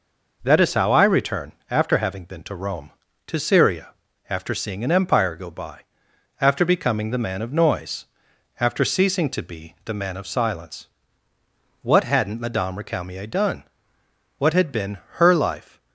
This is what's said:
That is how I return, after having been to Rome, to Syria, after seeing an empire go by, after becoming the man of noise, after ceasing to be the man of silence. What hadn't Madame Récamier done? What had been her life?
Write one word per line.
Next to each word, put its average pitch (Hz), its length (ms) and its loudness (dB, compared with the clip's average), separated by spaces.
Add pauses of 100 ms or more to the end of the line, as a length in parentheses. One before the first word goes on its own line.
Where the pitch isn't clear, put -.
(420)
That 131 180 4
is 175 120 2
how 101 180 2
I 147 140 6
return, 104 480 0 (160)
after 127 300 0
having 98 260 -4
been 87 200 -12
to 101 100 -8
Rome, 85 360 -6 (360)
to 160 120 -4
Syria, 123 500 4 (400)
after 98 260 -4
seeing 101 280 -6
an 135 80 -2
empire 139 440 2
go 87 160 -10
by, 80 300 -12 (600)
after 139 240 2
becoming 113 460 0
the 123 80 -2
man 98 220 -4
of 117 120 -6
noise, 139 540 0 (520)
after 123 260 2
ceasing 185 460 0
to - 120 -6
be 80 320 -14 (100)
the 110 80 -6
man 98 240 -6
of 98 100 -10
silence. 98 600 -4 (960)
What 135 220 4
hadn't 117 360 0
Madame 101 360 -2
Récamier 92 520 -8
done? 160 360 -4 (760)
What 143 140 2
had 165 180 2
been 101 280 -4 (160)
her 175 200 6
life? 87 460 -2 (140)